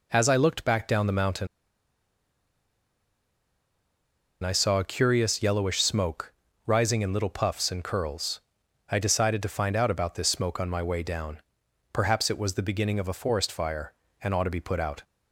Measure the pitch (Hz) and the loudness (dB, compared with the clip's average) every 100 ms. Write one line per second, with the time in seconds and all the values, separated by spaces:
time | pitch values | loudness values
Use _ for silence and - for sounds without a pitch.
0 | _ 117 117 131 156 - - 113 - 107 | _ 2 4 6 4 2 0 0 2 2
1 | 104 98 98 90 98 _ _ _ _ _ | 4 2 0 -2 -8 _ _ _ _ _
2 | _ _ _ _ _ _ _ _ _ _ | _ _ _ _ _ _ _ _ _ _
3 | _ _ _ _ _ _ _ _ _ _ | _ _ _ _ _ _ _ _ _ _
4 | _ _ _ _ 92 92 107 98 95 - | _ _ _ _ -2 0 2 2 0 0
5 | 127 120 110 - 104 104 95 - - 107 | 2 4 2 0 0 2 0 0 0 0
6 | 90 - - _ _ _ - 110 117 117 | 0 -4 -14 _ _ _ 0 2 2 0
7 | 101 101 101 - 101 - - 90 - 104 | 0 -2 -2 0 -2 0 -4 -4 -4 -4
8 | 80 71 - - _ _ _ _ _ 104 | -4 -4 -8 -8 _ _ _ _ _ -2
9 | 101 - 110 107 98 - 101 104 120 92 | 0 2 2 0 -4 -2 0 0 0 0
10 | 87 - 87 - 92 - 90 90 87 87 | -2 -2 -2 0 -4 -2 -4 -2 -2 -2
11 | 85 82 78 78 _ _ _ _ _ - | -4 -6 -6 -12 _ _ _ _ _ -2
12 | 101 110 - 104 104 95 98 101 104 104 | 2 2 2 -2 -2 -2 -2 0 0 0
13 | 92 90 131 110 - - 80 78 76 _ | -2 -4 0 0 0 -4 -4 -4 -8 _
14 | _ _ 101 92 92 87 - 87 80 71 | _ _ -2 0 0 -2 -2 -2 -2 -6
15 | - _ _ | -16 _ _